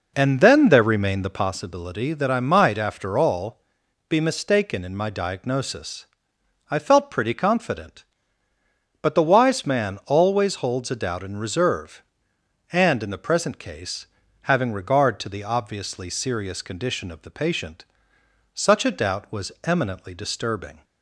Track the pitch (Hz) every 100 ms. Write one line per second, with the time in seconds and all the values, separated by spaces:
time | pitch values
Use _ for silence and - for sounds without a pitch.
0 | _ 143 139 135 196 285 269 131 110 107
1 | 98 98 95 - 95 92 95 90 87 101
2 | 131 151 135 127 127 185 170 107 104 -
3 | 98 107 156 90 101 _ _ _ _ _
4 | _ 160 160 - - 208 202 101 90 95
5 | 107 98 87 95 127 135 123 78 - -
6 | - _ _ _ _ _ _ 147 - 277
7 | 285 - 110 117 190 226 - 90 80 -
8 | _ _ _ _ _ _ _ _ _ _
9 | 151 151 156 202 262 262 147 131 101 98
10 | - 147 185 196 202 - 131 127 120 120
11 | 95 90 95 101 110 160 175 87 76 -
12 | _ _ _ _ _ _ _ 175 185 127
13 | 104 95 - 165 151 107 - 76 92 -
14 | - _ _ _ - 135 123 101 90 135
15 | 135 101 107 101 101 120 113 104 95 -
16 | 90 - 131 117 98 87 - 90 123 -
17 | 95 80 - - 160 170 80 80 - _
18 | _ _ _ _ _ - - 214 262 202
19 | 101 98 - 107 95 - - 175 110 92
20 | - 90 104 - 117 107 71 - _ _